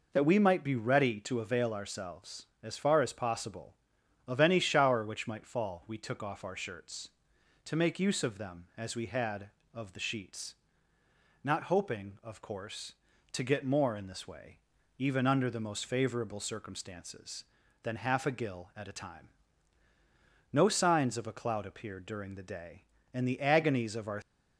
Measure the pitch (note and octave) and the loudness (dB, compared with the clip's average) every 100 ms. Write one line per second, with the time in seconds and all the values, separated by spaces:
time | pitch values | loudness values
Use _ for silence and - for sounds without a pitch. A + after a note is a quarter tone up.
0 | _ C#3 D3 G3+ G3+ F#3 C#3 B2+ A2 C#3 | _ 4 6 8 8 6 2 0 4 6
1 | C3+ G#2 - A#2+ G#2+ B2 A#2+ G#2 G2 - | 6 2 -2 -4 0 0 0 -2 -6 -8
2 | F#2 E2 - - - _ A2 - C#3+ D#3 | -8 -10 -14 -16 -16 _ -12 0 4 6
3 | B2 - A#2+ A2+ A2+ F#2 - _ _ _ | 4 -2 -2 -2 -6 -12 -16 _ _ _
4 | _ _ - B2+ D#3+ F3+ E3+ D3+ C#3 A#2+ | _ _ -6 4 6 6 4 6 6 4
5 | G#2+ G#2+ - G#2+ - B2+ G#2 F2 E2 A2 | 0 -6 -8 -8 -6 -4 -4 -6 -10 -12
6 | - B2+ G#2 F#2+ F#2+ F#2 - F2 - - | -8 -8 -8 -8 -10 -8 -10 -10 -14 -14
7 | - _ _ _ _ _ - D#3 E3+ E3 | -14 _ _ _ _ _ -4 0 2 2
8 | G3 F#3+ C3 G2 G2+ F2 F2 - A2+ A#2 | 0 2 -2 -4 -10 -10 -16 -10 -8 -6
9 | A2+ B2+ A#2 G2+ G2+ _ _ A2+ G2+ F#2+ | -4 -2 -2 -4 -12 _ _ -12 -12 -8
10 | - A2+ F#2 - - - _ _ _ _ | -6 -6 -10 -12 -12 -14 _ _ _ _
11 | _ _ _ _ C3+ D#3 C#3+ F#3+ G3 A2 | _ _ _ _ 0 0 2 2 2 -6
12 | G2 G2 A#2 G#2 - G2+ G#2 - - - | -8 -12 -16 -16 -10 -10 -8 -12 -14 -16
13 | _ _ _ - B2+ C#3 C3 C#3+ C3+ G#2 | _ _ _ -6 0 0 2 2 2 -2
14 | F#2+ F#2 - D#2 - - _ _ _ - | -8 -12 -14 -16 -18 -20 _ _ _ -4
15 | C3+ C3 B2+ C3+ B2+ A2+ G#2+ G#2 - B2+ | 0 4 4 4 2 -2 -6 -6 -4 0
16 | C3 A#2+ G#2+ G#2 - A2 F#2 F#2 - F2 | 0 0 -4 -6 -8 -8 -10 -12 -12 -14
17 | - - - - - _ _ _ A#2 A2 | -16 -16 -14 -14 -14 _ _ _ -8 -4
18 | A#2 - D3+ B2 A2 F2+ F#2 - G2+ - | 0 0 0 -4 -8 -8 -14 -14 -14 -12
19 | F#2+ D#2+ - _ _ _ _ _ _ _ | -14 -14 -20 _ _ _ _ _ _ _
20 | _ _ _ _ _ C3+ G3 - F3+ E3 | _ _ _ _ _ 4 4 4 4 4
21 | B2+ A2+ A2 - A#2+ G#2+ G2 - G#2+ F#2+ | 2 -2 -8 -6 -4 -4 -6 -12 -10 -10
22 | F2+ G#2+ G2 G2 F2+ F#2 E2+ D#2+ _ _ | -8 -8 -8 -12 -10 -10 -10 -18 _ _
23 | _ B2+ B2+ B2+ C#3 D#3+ D#3 C3 A2 A2 | _ -2 -2 0 4 6 6 2 0 -4
24 | G#2 G#2 - _ _ | -6 -8 -10 _ _